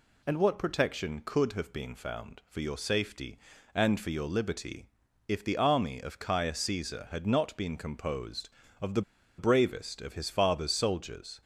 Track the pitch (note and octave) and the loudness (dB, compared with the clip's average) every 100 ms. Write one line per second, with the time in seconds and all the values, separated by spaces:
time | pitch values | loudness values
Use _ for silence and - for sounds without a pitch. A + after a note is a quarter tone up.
0 | _ _ - D3+ G3 G#3 F3 - B2 - | _ _ -4 4 4 4 -2 2 2 2
1 | F2 D2+ - D3 C3 G#2 - D2+ B1+ A#1+ | -4 -4 0 4 4 2 -4 -6 -8 -8
2 | - A#1 A1+ - _ E2 D2 C#2+ - G#2 | -6 -6 -10 -18 _ -4 -4 -4 0 0
3 | G#2 - C2 A2 - - - - A2 G#2 | 0 -6 -12 -12 -20 -20 -6 2 4 4
4 | - D#2 D2 G2 G2+ E2 - - - _ | 0 -2 0 -2 -2 -4 -6 -12 -16 _
5 | _ _ - G#2 - - C#3 D3 E2+ C2 | _ _ -4 -2 0 2 4 4 2 -4
6 | D2+ - - F#2 E2+ D#2+ - F#2+ D2+ - | -10 -10 -2 0 0 -2 -2 -2 -4 -8
7 | - E2+ F#2 C3+ D#3 - F#2 D#2 E2 D2 | -8 -4 2 2 0 -4 -4 -4 -6 -4
8 | E2 C#2 A1+ A1+ - _ - _ G2 G2+ | -4 -4 -6 -10 -14 _ -20 _ -2 0
9 | G#2 _ _ - A2 C3 A#2+ - - - | -2 _ _ -2 4 6 4 0 -10 -10
10 | B1 - - - G2 E2 D#2 - A2 F2+ | -10 -8 -4 4 4 4 0 2 2 0
11 | - A1 - - | -4 -12 -14 -18